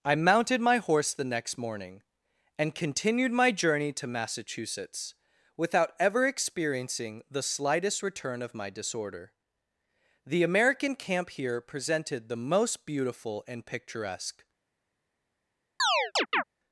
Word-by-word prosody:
I 145 +1 +4
mounted 225 - +5
my 240 +1 +6
horse 155 -9 +2
the - - -4
next 120 0 -3
morning, 100 -5 -8 0.6
and 155 +1 0
continued 215 - +1
my 250 +1 +6
journey 150 -7 +2
to 145 - -6
Massachusetts, 115 -2 -6 0.4
without 165 +1 +2
ever 245 +6 +4
experiencing 130 - -2
the 140 -1 -4
slightest 170 +11 +1
return 135 -11 -5
of 120 -1 -8
my 100 -3 -7
disorder. 105 +1 -7 0.9
"The 170 +6 +2
American 265 - +4
camp 180 -6 -2
here 125 -4 -3
presented 145 -3 -3
the 120 - -4
most 190 - +1
beautiful 125 -7 -4
and 120 -2 -11
picturesque - - -7
145 Hz, 115 wpm, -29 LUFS, 120-195 Hz, 0.9 s, my